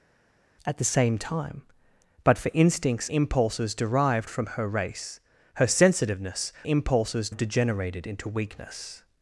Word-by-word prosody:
At 145 - -3
the 130 - -2
same 115 -2 +3
time, 150 +3 -6 0.6
but - - +6
for - - -4
instincts 155 -7 +3
impulses 115 -7 0
derived 120 0 +1
from 125 - -4
her 110 0 -5
race, 100 -3 -5 0.4
her - - +3
sensitiveness 105 - +3
impulses 115 -7 0
have 110 - -13
degenerated 105 -6 -1
into 105 0 -9
weakness. 105 -1 -8
115 Hz, 125 wpm, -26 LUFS, 105-145 Hz, 0.6 s, but